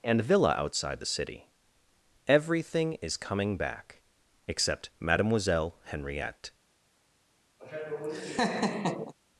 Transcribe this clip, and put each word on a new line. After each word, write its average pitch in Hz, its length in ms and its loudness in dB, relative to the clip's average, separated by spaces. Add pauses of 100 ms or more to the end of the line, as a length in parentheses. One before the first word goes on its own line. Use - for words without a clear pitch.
And 117 180 4
villa 135 360 6
outside 69 440 -4
the - 60 -12
city. - 400 -6 (800)
Everything 160 720 2
is 80 160 -4
coming 101 400 0
back - 400 -6 (500)
except - 420 -2 (100)
Mademoiselle 90 760 2 (100)
Henriette. 71 640 -8 (3000)